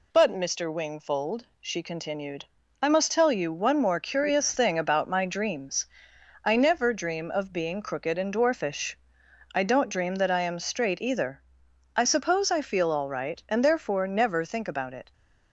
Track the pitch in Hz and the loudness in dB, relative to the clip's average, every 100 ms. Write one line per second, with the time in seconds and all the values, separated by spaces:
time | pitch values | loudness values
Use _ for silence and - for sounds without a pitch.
0 | _ 320 302 196 175 - 170 160 156 151 | _ 4 4 4 -4 -2 -4 -4 -6 -6
1 | - 143 143 233 - _ - 175 165 170 | -4 -2 -2 -6 -10 _ -6 -6 -6 -8
2 | 160 151 143 139 - _ _ _ - 311 | -6 -8 -8 -10 -16 _ _ _ 2 4
3 | - - 320 214 165 165 220 302 220 170 | 4 4 4 4 0 0 2 4 2 0
4 | - 277 294 285 - - 233 165 156 151 | -2 -2 2 2 2 2 2 2 2 2
5 | - 185 185 196 214 151 135 - - - | 2 0 0 -2 -4 -4 -6 -6 -6 -16
6 | - - - - 214 233 285 339 240 214 | -20 -20 -20 -6 0 4 4 4 0 -2
7 | 170 160 165 202 196 175 165 196 - - | -4 -4 -2 -4 -2 -4 -4 -6 -6 -4
8 | 160 170 196 208 240 254 147 147 - - | -2 -2 -2 0 0 0 -4 -4 -8 -10
9 | _ _ _ - - 185 196 262 214 190 | _ _ _ -20 -4 -2 2 2 2 -2
10 | 180 190 190 180 180 170 - - 226 175 | -2 0 2 2 0 -4 -6 -2 -2 0
11 | 240 233 131 139 _ _ _ _ _ - | -2 -2 -2 -6 _ _ _ _ _ -2
12 | 240 311 320 370 392 339 - 190 170 151 | 2 0 2 2 2 -2 0 0 2 0
13 | 139 135 135 170 _ 220 277 320 - 196 | -2 -4 -4 -6 _ 2 2 2 0 -2
14 | 190 196 233 165 165 226 190 143 131 127 | 0 0 0 0 -4 -6 -6 -6 -8 -12
15 | - _ _ _ _ | -18 _ _ _ _